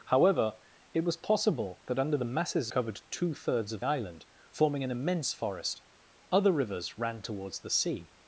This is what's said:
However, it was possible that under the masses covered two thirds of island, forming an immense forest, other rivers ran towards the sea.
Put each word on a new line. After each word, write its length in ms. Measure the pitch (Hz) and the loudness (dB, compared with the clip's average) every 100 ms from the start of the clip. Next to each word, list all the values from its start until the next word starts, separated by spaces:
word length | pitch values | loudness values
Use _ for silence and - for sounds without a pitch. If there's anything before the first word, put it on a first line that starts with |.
However, 500 | - 135 180 151 110 - - - _ | 4 6 6 6 2 -2 -20 -20 _
it 100 | 165 | -2
was 140 | 170 - | 0 -4
possible 640 | - 214 226 131 98 - | 0 2 2 0 -2 -6
that 140 | - 127 | -4 -2
under 180 | 143 147 | 0 0
the 80 | |
masses 460 | 120 135 175 170 113 | 0 -2 -2 -2 0
covered 320 | 131 113 104 _ | -2 -2 -6 _
two 240 | - 175 | -4 -2
thirds 380 | 147 - 123 104 | -2 -2 0 -2
of 100 | 107 | -4
island, 440 | 123 147 98 82 - - - | -2 -2 -4 -10 -20 -20 -20
forming 340 | - 151 143 | 2 2 2
an 60 | 131 | -2
immense 420 | 123 151 180 143 | -2 0 0 -2
forest, 500 | - 110 92 - - _ _ _ _ _ | -4 -4 -4 -6 -8 _ _ _ _ _
other 220 | 190 196 | 4 4
rivers 460 | 160 113 95 87 - | 2 0 -2 -6 -4
ran 240 | 117 113 | -4 -4
towards 380 | 104 101 95 - | -6 -6 -6 -8
the 100 | - | -4
sea. 400 | - 180 110 87 _ | -2 -2 -4 -8 _